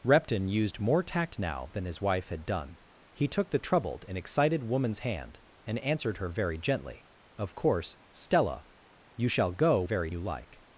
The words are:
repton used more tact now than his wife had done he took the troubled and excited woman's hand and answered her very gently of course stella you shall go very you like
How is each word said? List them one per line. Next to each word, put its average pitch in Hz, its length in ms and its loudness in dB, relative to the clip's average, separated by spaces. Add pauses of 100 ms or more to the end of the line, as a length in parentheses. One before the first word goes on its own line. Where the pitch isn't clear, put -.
repton 120 440 4
used 104 320 2
more 131 240 4
tact 170 340 -4
now 73 360 -2
than 92 120 -4
his 87 160 -6
wife 95 280 0
had 80 160 -8
done 82 320 -4 (360)
he 143 140 0
took - 240 -2
the 139 80 2
troubled 104 480 0
and 92 100 -6
excited 147 460 2
woman's 117 360 0
hand 76 400 -6 (280)
and 113 120 -2
answered 131 380 -2
her 92 120 -4
very 85 280 -2
gently 85 480 -4 (320)
of 104 160 -6
course - 460 0 (100)
stella - 560 2 (500)
you 117 120 0
shall 98 240 2
go 117 320 4
very 90 280 0
you 85 100 -4
like 85 440 -8 (160)